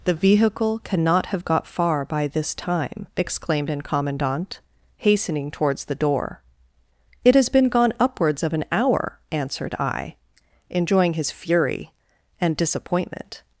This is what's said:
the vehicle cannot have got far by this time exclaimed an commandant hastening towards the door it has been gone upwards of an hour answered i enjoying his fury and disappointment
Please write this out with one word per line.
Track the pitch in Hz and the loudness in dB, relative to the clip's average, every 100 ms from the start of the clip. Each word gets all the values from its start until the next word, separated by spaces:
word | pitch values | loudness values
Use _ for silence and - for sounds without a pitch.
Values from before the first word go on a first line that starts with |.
the | - | -2
vehicle | 160 196 208 220 - 220 220 | 2 4 4 4 0 -2 -2
cannot | - 170 160 180 - | -4 0 2 2 0
have | 180 | -6
got | - 160 - | 0 -2 -2
far | - 170 147 | -4 -2 -2
by | 139 151 147 | -2 -4 -2
this | 156 151 | -2 -4
time | - - 175 143 - - | -6 -4 -2 -2 -8 -8
exclaimed | - 180 - - 151 147 | -6 -4 -6 -2 -2 0
an | 143 | -4
commandant | - 147 143 139 135 139 185 - _ _ _ _ | -2 -2 -2 -2 -2 -2 -6 -12 _ _ _ _
hastening | 208 208 - 151 143 | 2 2 0 -4 -4
towards | - 147 135 | -2 -2 -2
the | - | -6
door | 139 151 139 - - _ _ _ _ _ _ _ _ | -2 0 0 -4 -10 _ _ _ _ _ _ _ _
it | 247 | 4
has | 262 262 | 6 4
been | 262 254 | 4 4
gone | 240 240 - | 4 2 2
upwards | 254 - 156 147 | -2 2 0 0
of | 160 | -2
an | 156 - | -2 -2
hour | 175 262 202 - - _ | 0 2 0 -2 -10 _
answered | 156 135 - 147 | -4 -4 -6 -8
i | - 135 - 69 - _ _ _ _ _ | -4 -4 -4 -8 -14 _ _ _ _ _
enjoying | 180 170 190 175 | -2 2 4 2
his | 160 147 | 0 -4
fury | - - 170 139 - - _ _ _ _ _ | -8 0 2 2 -4 -10 _ _ _ _ _
and | 175 156 | -2 0
disappointment | 165 - - 180 - - - - _ _ | -2 -4 -2 -4 -4 -12 -16 -18 _ _